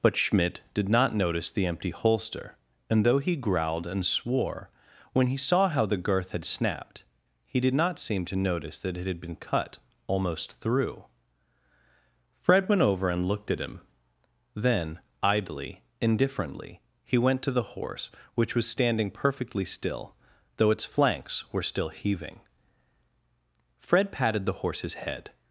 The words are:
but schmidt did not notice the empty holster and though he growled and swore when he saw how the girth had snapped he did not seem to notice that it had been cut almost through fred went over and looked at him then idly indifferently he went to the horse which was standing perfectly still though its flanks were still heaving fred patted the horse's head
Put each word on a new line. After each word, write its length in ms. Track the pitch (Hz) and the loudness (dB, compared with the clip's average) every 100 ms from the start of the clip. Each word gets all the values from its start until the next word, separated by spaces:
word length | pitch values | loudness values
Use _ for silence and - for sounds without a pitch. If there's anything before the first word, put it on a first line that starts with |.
but 160 | 110 - | 4 4
schmidt 440 | - 101 87 - _ | 2 4 4 -2 _
did 160 | - 98 | -2 2
not 260 | 117 131 | 4 4
notice 360 | 104 90 82 - | 2 0 0 -2
the 140 | - | 0
empty 260 | 90 82 90 | -2 -2 -6
holster 680 | - 113 110 - - - - _ _ _ | 0 2 2 -2 -10 -12 -18 _ _ _
and 160 | 110 | 2
though 140 | 113 139 | 4 2
he 160 | 143 | 0
growled 500 | 165 110 87 80 82 | -2 0 0 0 -2
and 200 | 87 98 | -4 -2
swore 640 | 90 - 120 127 90 80 - _ _ - - | -2 -4 -2 -2 -2 -6 -14 _ _ -20 -2
when 140 | 131 127 | 2 2
he 100 | 135 | 0
saw 320 | - 180 190 | 2 2 2
how 160 | 151 | 2
the 120 | 107 95 | 0 0
girth 340 | 95 95 90 | 0 0 0
had 140 | 87 | -4
snapped 580 | - - 110 82 - - _ _ _ _ | -4 -2 -2 -2 -12 -18 _ _ _ _
he 140 | _ 127 | _ 0
did 140 | 127 | 2
not 260 | 135 175 170 | 2 0 -2
seem 260 | - 98 | -2 -2
to 100 | 87 | -2
notice 460 | 95 95 87 78 - | 0 0 0 -4 -6
that 160 | 95 90 | -6 -4
it 100 | 92 | -4
had 120 | 87 | -4
been 160 | 85 | -6
cut 440 | 82 - 135 - - _ _ - | -10 -4 -4 -4 -12 _ _ -4
almost 460 | 95 95 82 - | 0 0 -2 -8
through 520 | - 110 127 98 - - _ _ _ _ _ _ _ _ _ _ _ _ _ | -6 -2 0 0 -6 -18 _ _ _ _ _ _ _ _ _ _ _ _ _
fred 300 | - 185 185 | 2 4 4
went 120 | 196 | 2
over 280 | 120 95 92 | 4 2 0
and 180 | 87 90 | 0 0
looked 240 | 101 - | -2 -2
at 100 | 80 | -4
him 200 | 71 - _ _ _ _ _ _ _ | -4 -10 _ _ _ _ _ _ _
then 440 | 110 123 107 80 80 _ _ | -2 0 2 -2 -8 _ _
idly 580 | 98 104 90 71 71 - _ _ | 0 0 -2 -8 -8 -12 _ _
indifferently 800 | 117 110 135 - 78 - - - _ _ | 2 4 2 0 -4 -6 -12 -14 _ _
he 140 | _ 120 | _ 2
went 240 | 127 131 | 4 2
to 80 | 139 | 0
the 220 | 123 110 | -2 -4
horse 360 | - - - - - - | -8 -8 -8 -12 -16 -6
which 200 | - 117 | 0 0
was 120 | 120 - | 0 0
standing 440 | - 120 113 104 | 0 0 2 -2
perfectly 540 | - 139 135 117 104 | 0 -2 0 -4 -2
still 500 | 92 - 87 62 50 _ _ _ _ - | -2 -2 -4 -4 -10 _ _ _ _ 2
though 140 | 107 | 4
its 140 | 107 | 4
flanks 680 | - - 135 76 - - - | 0 2 2 2 -6 -10 -4
were 120 | 98 | -4
still 260 | - - 80 | -2 -2 -4
heaving 520 | - 101 92 80 - _ _ _ _ _ _ _ _ _ _ _ _ _ _ | -4 -2 -2 -6 -14 _ _ _ _ _ _ _ _ _ _ _ _ _ _
fred 320 | - 180 196 | 2 2 2
patted 340 | - 120 107 | 0 0 2
the 160 | 98 - | -2 -2
horse's 340 | 90 - 85 | -4 -4 -4
head 360 | - - 69 - _ _ | -6 -6 -8 -12 _ _